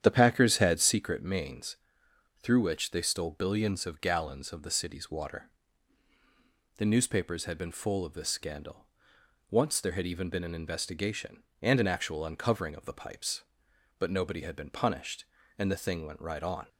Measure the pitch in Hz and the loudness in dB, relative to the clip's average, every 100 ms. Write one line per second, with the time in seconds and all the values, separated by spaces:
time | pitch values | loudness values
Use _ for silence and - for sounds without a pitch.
0 | 110 - 120 - 120 - 92 82 - 104 | 6 8 8 8 6 8 6 6 4 4
1 | - 85 90 95 80 - - - _ _ | 0 -4 -2 -4 -4 -10 -12 -14 _ _
2 | _ _ _ _ - 123 95 78 - 87 | _ _ _ _ 4 4 4 -2 -2 -2
3 | 82 - 85 80 92 107 107 92 - 76 | 0 -2 -4 -2 0 2 0 -2 -6 -4
4 | 90 85 80 67 69 82 78 - - 71 | 0 0 -2 -8 -10 -10 -2 -2 -2 -10
5 | - 78 76 - - _ _ _ _ _ | -8 -8 -6 -10 -14 _ _ _ _ _
6 | _ _ _ _ _ _ _ - 104 113 | _ _ _ _ _ _ _ -2 2 4
7 | 123 101 - 85 - 85 85 - 107 98 | 4 0 -2 -6 -6 -6 -6 -4 -2 -2
8 | 87 85 80 - 80 73 - - _ _ | -2 -6 -6 -6 -6 -10 -12 -16 _ _
9 | _ _ _ _ _ 110 151 - 95 87 | _ _ _ _ _ 2 2 0 -2 -2
10 | 90 87 92 90 85 82 80 80 - 87 | -4 -4 -4 -4 -4 -8 -6 -6 -6 -4
11 | 101 107 - - _ _ 110 131 98 87 | -4 -4 -10 -16 _ _ 2 4 4 0
12 | - 78 80 82 - 107 82 73 - - | -4 -4 -6 -2 0 0 -2 -6 -12 -12
13 | - - - - _ _ _ _ _ _ | -14 -8 -6 -6 _ _ _ _ _ _
14 | 87 95 90 85 85 78 76 - 120 90 | -2 0 -2 -4 -6 -8 -10 0 0 0
15 | - - - _ _ - 98 92 - 85 | -8 -12 -16 _ _ -2 0 0 -2 -4
16 | 78 76 82 78 85 90 - | -6 -8 -6 -4 -2 -4 -8